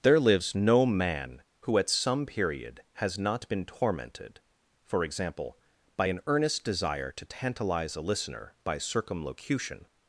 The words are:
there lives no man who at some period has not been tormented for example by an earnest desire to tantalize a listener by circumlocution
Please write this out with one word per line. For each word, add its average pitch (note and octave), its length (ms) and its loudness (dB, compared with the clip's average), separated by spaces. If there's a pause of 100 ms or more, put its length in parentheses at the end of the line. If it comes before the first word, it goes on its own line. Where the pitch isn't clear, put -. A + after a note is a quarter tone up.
there D3 160 8
lives G#2 360 4
no A#2 320 6
man E2 560 -2 (180)
who A2+ 160 2
at F#2+ 100 4
some C3+ 380 0
period D2 560 -4 (120)
has F#2+ 260 -4
not G#2 280 -2
been F#2+ 180 -2
tormented - 720 -4 (480)
for F2+ 160 0
example D#2 540 -6 (380)
by F#2+ 120 2
an F#2 200 -2
earnest D3 380 0
desire D2+ 480 -2
to - 140 -14
tantalize F2+ 720 -4
a D#2 40 -6
listener C#2 520 -4 (100)
by D#2 140 -2
circumlocution E2+ 1080 -4 (200)